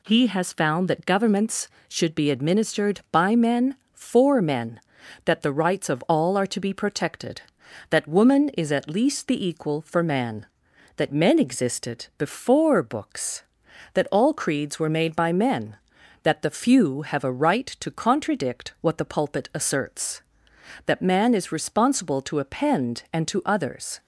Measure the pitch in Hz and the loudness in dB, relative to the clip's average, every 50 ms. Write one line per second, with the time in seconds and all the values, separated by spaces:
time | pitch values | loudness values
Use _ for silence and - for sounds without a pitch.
0 | _ - 214 233 254 214 180 190 180 - - - 165 156 156 175 190 170 185 - | _ 2 4 4 4 2 0 -2 -4 -4 -2 -2 0 0 2 0 0 -2 -2 -2
1 | - - 180 208 233 220 202 196 220 220 - - - - _ _ _ _ - - | 0 0 0 2 4 2 2 2 0 -2 -4 -8 -8 -10 _ _ _ _ -4 -2
2 | 175 165 156 - 151 147 139 120 139 160 185 214 220 - - - 208 208 196 - | -2 -2 0 0 0 0 0 0 0 0 2 2 0 -2 -4 -2 -2 -2 -2 -4
3 | - _ - 160 175 196 226 240 226 226 240 240 247 269 277 _ _ _ _ - | -8 _ 2 2 4 4 4 4 4 2 2 2 0 -2 -2 _ _ _ _ -20
4 | - - - 240 262 285 285 247 185 151 139 120 117 113 113 - _ _ _ _ | -18 2 4 4 6 6 4 2 2 0 0 -2 -4 -6 -10 -16 _ _ _ _
5 | - - - - _ - 165 - - 151 135 147 160 170 196 190 - - 143 123 | -20 -20 -20 -6 _ -2 -2 0 0 -2 0 0 0 0 0 -2 -2 -4 -4 -4
6 | - - 165 156 160 180 196 202 196 190 - 208 185 196 190 - - 202 _ - | 0 0 2 2 2 2 2 2 0 0 -2 -4 -4 -4 -4 -2 -4 -4 _ -2
7 | 185 160 - _ - - - - - _ _ _ _ - - - - _ - 156 | -4 -4 -6 _ -12 -12 -12 -14 -18 _ _ _ _ -20 -20 -20 -6 _ 0 0
8 | - 147 151 190 220 254 277 277 294 285 - - 165 143 151 139 - - 156 208 | 0 2 4 6 6 6 6 6 2 2 0 -4 -2 0 -2 -2 -2 -2 -2 0
9 | 247 285 - - - - 254 - - 180 165 _ - 151 147 151 - - - 175 | 0 0 -2 -2 -4 -4 -2 -2 -2 -4 -6 _ -6 -4 -4 -4 -6 -2 -2 0
10 | 170 165 143 131 123 117 110 107 - _ _ _ _ _ _ _ - _ _ - | 0 2 0 0 -2 -2 -6 -10 -14 _ _ _ _ _ _ _ -20 _ _ -4
11 | 151 - 139 147 160 208 320 320 233 131 - - 127 120 - - - 123 113 - | -4 -2 2 2 4 4 4 4 2 0 -2 -2 -2 -2 -2 -6 -8 -10 -10 -10
12 | - - _ _ 151 - - - - - 254 302 320 320 269 185 123 113 - 107 | -14 -20 _ _ -8 -8 -8 -8 2 2 4 4 4 4 2 2 0 -2 -8 -10
13 | 98 _ _ - - - - - _ _ _ _ _ _ - - - - _ 190 | -10 _ _ -10 -10 -8 -10 -12 _ _ _ _ _ _ -20 -20 -20 -4 _ -2
14 | - - - 202 240 311 311 - - 180 151 147 151 147 - - 160 156 156 160 | 0 2 4 4 4 4 2 0 -4 -2 -2 -2 -4 -6 -4 -4 -2 0 0 0
15 | 165 165 156 - 165 165 170 185 220 269 226 127 107 110 107 _ _ _ _ _ | 0 0 0 0 0 0 2 0 0 0 0 -2 -6 -10 -14 _ _ _ _ _
16 | - - _ _ _ 160 151 - - 147 - - - 233 254 269 208 143 131 143 | -20 -20 _ _ _ -2 0 0 -4 -6 -6 -2 2 4 6 6 6 4 0 -4
17 | 151 - - 139 - 131 127 127 151 160 190 240 262 - - _ - 156 - - | -6 -4 -4 -2 -2 -2 -2 2 2 2 2 0 -2 -8 -14 _ -10 -10 -10 -2
18 | - 226 262 302 - - 311 - 139 127 120 _ - - _ _ - 165 156 - | 2 2 2 2 0 -2 -2 -2 -2 -4 -4 _ -14 -20 _ _ -2 -2 -2 -2
19 | 151 _ - 151 151 143 - 143 131 - - 151 - - 151 139 120 - _ - | -6 _ -2 -2 -2 -2 -4 -6 -6 -6 -8 -6 -4 -2 -2 -2 -4 -4 _ -10
20 | - - - - _ _ _ _ _ _ _ _ - - - - _ - 151 - | -8 -8 -8 -12 _ _ _ _ _ _ _ _ -20 -20 -20 -8 _ -4 -2 0
21 | - 185 185 190 214 247 240 190 170 - - 156 - - _ 208 226 277 269 - | 2 2 2 4 4 2 2 0 0 -4 -6 -6 -6 -2 _ 2 2 2 2 -2
22 | 190 156 143 135 - - 165 147 139 _ - - 285 302 269 165 127 120 120 - | -2 -2 -4 -4 -2 -2 -4 -4 -4 _ -6 -2 0 0 0 0 0 -2 -4 -8
23 | - _ - 160 160 - - 190 - - 202 - 156 123 - - - - - - | -10 _ -4 -4 -4 -2 -4 -4 -2 0 -2 -2 -2 -6 -8 -10 -12 -12 -12 -12
24 | _ | _